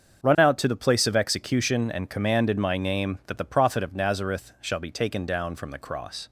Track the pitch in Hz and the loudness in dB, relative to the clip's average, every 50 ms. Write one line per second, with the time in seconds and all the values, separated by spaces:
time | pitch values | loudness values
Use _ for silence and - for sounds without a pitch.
0 | _ _ _ _ - 131 147 160 160 147 139 - - 131 117 - - 135 123 113 | _ _ _ _ 2 4 6 8 6 6 6 4 0 -2 -2 2 4 4 4 4
1 | - 117 104 110 104 - - - - - 135 123 117 - 127 120 117 117 - 90 | 2 2 2 2 2 2 -2 -6 -2 0 0 0 2 2 0 0 0 -2 -4 -6
2 | 95 - - 101 101 107 113 117 117 107 104 101 101 92 92 92 95 95 95 98 | -6 -4 -4 -2 0 2 2 4 2 2 2 2 0 0 0 0 -2 -2 -2 -2
3 | 98 98 95 95 _ - 98 - - - - 143 131 123 - 120 95 85 90 95 | -2 -2 -4 -6 _ -12 -8 -8 -8 -2 2 2 2 4 2 -2 -4 -4 -4 -2
4 | 95 101 101 95 98 95 95 92 - - _ _ - - 98 82 85 80 - - | -2 0 0 -2 -2 -4 -4 -4 -6 -14 _ _ -6 -6 -4 -4 -4 -10 -6 -4
5 | 120 107 - 101 90 85 90 87 87 85 85 - - 76 69 69 - - 78 67 | -4 -4 -2 -6 -4 -4 -4 -4 -4 -6 -8 -8 -10 -12 -12 -14 -10 -10 -10 -10
6 | 60 - - - - _ | -10 -12 -14 -14 -14 _